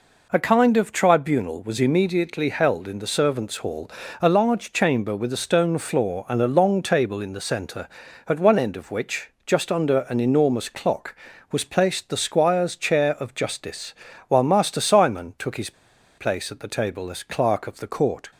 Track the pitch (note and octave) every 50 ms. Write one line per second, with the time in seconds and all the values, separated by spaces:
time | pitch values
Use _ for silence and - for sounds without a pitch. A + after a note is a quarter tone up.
0 | _ _ _ _ _ _ - E3+ - - A3+ A#3 B3 A#3+ A3+ A3+ G#3 - - -
1 | - F3+ E3+ D#3+ C#3 D#3 D3 B2+ F#2+ E2+ D#2+ F2 F#2+ A2 A2 B2 C3 B2+ D3+ F3+
2 | G3 F#3 F3+ F3 F3 E3+ - D#3 D3+ C#3+ - - E3 D3 G2+ E2+ F#2 F#2+ G2 G2+
3 | G#2 - - - D3 D3 C3+ B2 G#2+ G#2 - - - G2 D#2+ D#2 E2 - - -
4 | - - - - - E3 F3 G3+ A3 A#3 A#3+ F#3+ - - - - G3 E3+ C3+ A#2
5 | G#2 G#2+ G#2 G2+ A#2 B2 C3 B2+ - - F3 E3+ E3+ E3+ E3 D3+ - - - C#3+
6 | A2+ F#2+ F2 F#2 - - B2 A#2 A#2+ B2 C3+ E3+ F#3 G3 G3 F#3+ - - F3+ D3
7 | C3 G2+ G2+ G2+ G#2 F#2+ F#2+ G2 - - C3+ G#2+ F2+ - - - - - - -
8 | - - - - _ - D#3 D3+ F3 G#3 A3+ E3+ B2+ G#2+ F2+ F#2 - - G#2 G#2
9 | - - - - - - _ _ _ - F3+ E3+ - - F3+ E3+ D#3+ C#3+ C3+ C3+
10 | B2+ - B2 A#2+ A#2 B2+ C3+ D3+ D3+ C#3 B2 A#2 - - - - - F3 A#2 -
11 | _ - - - - - - - _ _ - C#3+ - _ - F3+ F#3 F#3+ - -
12 | - _ D3+ - - - - E3 D#3 E3+ F3+ F3+ F3+ E3 - _ - - E3 D3
13 | D3 D3 D3 - C#3+ B2 _ - B2+ - - - - - - - - - - _
14 | - - - - - _ C3+ C3 B2+ C#3+ F#3 G#3 F#3+ - - D#3 - - G#3 G#3
15 | F#3 C#3 G2+ F2 F2 E2+ - _ - C3 - - G#2 - _ _ _ _ _ _
16 | _ _ _ _ - A2+ F#2+ F2 - - G#2 - - G#2+ - - A2+ G2+ F2 G2
17 | F#2 F2+ F2 - - _ - - C3 A#2 G#2+ - - - - - A2 - - -
18 | D#3 A#2+ E2 - - - _